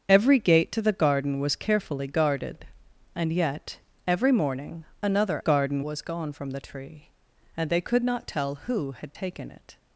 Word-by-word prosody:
Every 220 +8 +7
gate 165 -6 +5
to 225 - 0
the 215 0 +3
garden 140 -6 +1
was 145 +1 +1
carefully 160 -10 -1
guarded, 145 -1 -1 0.5
and 165 -1 -1
yet 160 -4 -2 0.3
every 210 +10 +3
morning 150 - -1 0.2
another 205 -1 +1
garden 140 -2 +1
was 150 +1 -5
gone 165 -3 -6
from 140 -2 -8
the 140 - -6
tree, 140 +2 -14 0.5
and 165 -1 -2
they 170 +1 +2
could 245 +5 +1
not 245 -1 -2
tell 140 -1 -3
who 150 - -3
had 140 - -12
taken 185 -1 -8
it. - - -21
160 Hz, 170 wpm, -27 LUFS, 140-195 Hz, 0.5 s, Every